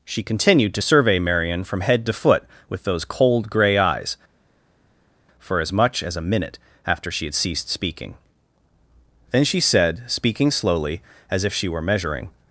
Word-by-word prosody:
She - - -6
continued 110 - +3
to 100 - -2
survey 140 - +5
Marion 85 0 -1
from 95 0 -6
head 115 +4 +1
to 110 - -1
foot - - +2 0.2
with - - -8
those 85 -4 -3
cold, 120 -4 +1
gray 105 -2 +3
eyes, 95 - 0 1.2
for - - -3
as 80 +3 -4
much 115 +5 +1
as 85 0 -6
a 85 - -6
minute 100 +7 -3 0.3
after - - -2
she 80 - -4
had 75 - -9
ceased - - 0
speaking. - - -5 1.2
Then 130 +3 +4
she 180 +5 +1
said, 120 - +3
speaking 120 +4 0
slowly, 80 - -1 0.3
as 95 +1 -1
if 100 -1 -2
she 100 - -1
were 85 -2 -5
measuring 100 0 -3
100 Hz, 170 wpm, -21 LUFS, 85-120 Hz, 1.2 s, survey